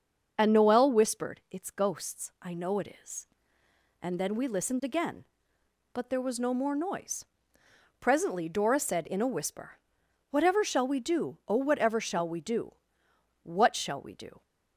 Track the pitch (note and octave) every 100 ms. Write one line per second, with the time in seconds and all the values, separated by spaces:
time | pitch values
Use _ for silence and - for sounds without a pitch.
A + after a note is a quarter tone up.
0 | _ _ _ - G#3+ A3 G#3+ A3 C#4+ A3
1 | A3 - - - _ F#3+ - - G3+ D#3+
2 | - - - _ F3+ E3+ F3 G3+ - -
3 | - - - _ _ _ _ _ _ _
4 | F3 F3 F#3+ A3 C4+ G3 - B3+ C4 D#4+
5 | C#4 - - _ _ _ _ _ _ B3
6 | A#3+ B3+ B3+ A#3 B3 B3 C#4 C#4+ F4+ D#4+
7 | - - - _ _ _ _ _ _ _
8 | - D4 F4+ F3+ E3 G#3 G#3 C#4 - F3
9 | D#3 F#3+ B3+ F3+ - - - - _ _
10 | _ _ _ C#4+ E4+ G4 G4+ C#4 B3+ C#4
11 | A#3+ E4+ D#3 - - G#3+ C4+ D4 A3 A3
12 | - F3+ E3+ E3+ D3+ A3+ - _ _ _
13 | _ _ _ _ - E3+ A#3+ - - C#3
14 | - - - - _ _ _